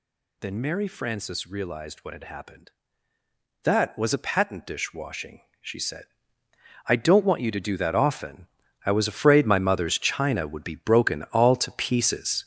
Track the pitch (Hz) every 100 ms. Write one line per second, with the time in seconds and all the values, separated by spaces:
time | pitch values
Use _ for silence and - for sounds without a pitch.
0 | _ _ _ _ 101 101 135 180 208 -
1 | 123 110 - 90 87 101 92 78 78 -
2 | - 85 - 73 - - - _ _ _
3 | _ _ _ _ _ _ - 214 160 -
4 | 110 135 - - 202 92 - 76 - 82
5 | 76 - 71 69 _ _ - - - -
6 | - _ _ _ _ _ _ - - 123
7 | 160 202 196 170 113 101 101 92 85 92
8 | 143 - 71 71 87 _ _ _ - 104
9 | 104 - 147 147 123 98 95 92 82 -
10 | - - 139 107 78 78 85 78 - 113
11 | 117 76 - 113 120 127 - - - 123
12 | - 71 - -